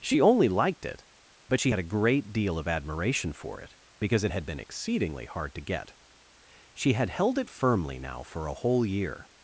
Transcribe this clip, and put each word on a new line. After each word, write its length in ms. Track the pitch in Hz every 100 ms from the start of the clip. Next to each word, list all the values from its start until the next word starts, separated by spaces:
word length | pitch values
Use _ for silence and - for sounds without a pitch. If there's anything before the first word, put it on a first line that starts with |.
She 180 | - 247
only 300 | 175 247 127
liked 340 | 92 151 165
it, 200 | - - - - - - -
but 140 | 131
she 140 | 135
had 80 | 101
a 40 |
great 480 | 85 104 110 139 -
deal 280 | 107 98 80
of 100 | 76
admiration 640 | 80 71 78 98 135 -
for 280 | - - 90
it, 160 | 85 - - -
because 240 | 104 110
it 80 | 98
had 160 | 87
been 140 | 76 73
exceedingly 640 | - - - 233 90 69
hard 300 | - - 76
to 60 | -
get. 340 | 71 90 - - - - - - - - -
She 200 | - 139
had 160 | 120 113
held 280 | - 208 269
it 100 | 247
firmly 520 | - 127 110 76 65
now 240 | 65 62
for 240 | 62 82 78
a 60 |
whole 300 | 67 120 123
year. 440 | 110 98 87 - - -